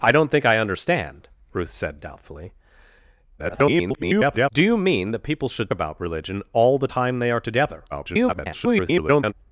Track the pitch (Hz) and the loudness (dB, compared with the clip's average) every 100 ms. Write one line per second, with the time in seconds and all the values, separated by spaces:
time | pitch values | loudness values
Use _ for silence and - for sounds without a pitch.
0 | 117 147 147 147 127 110 107 92 - 175 | 4 4 4 2 4 2 2 -2 -2 -2
1 | 76 - - _ _ 95 85 - 80 73 | -4 -12 -20 _ _ -8 -6 -6 -8 -8
2 | 76 71 - 73 87 _ _ _ - _ | -16 -16 -18 -16 -16 _ _ _ -20 _
3 | _ _ _ - - - 143 160 180 - | _ _ _ -10 -10 0 2 4 0 -2
4 | 175 196 175 110 135 139 190 233 185 131 | 0 2 2 2 0 2 2 4 2 0
5 | 110 113 - 156 131 - 110 90 78 78 | -2 -4 -4 -4 -4 -4 -4 -4 -6 -6
6 | 87 80 76 98 - 117 120 135 131 127 | -6 -6 -6 -8 -2 4 4 4 0 0
7 | 123 127 120 117 113 117 147 78 - 71 | -2 0 0 -2 -2 -2 -2 -4 -12 -12
8 | 71 196 247 - - - 240 226 90 170 | -2 0 0 -2 -8 -4 0 0 2 0
9 | 151 147 113 - _ | 2 2 2 -6 _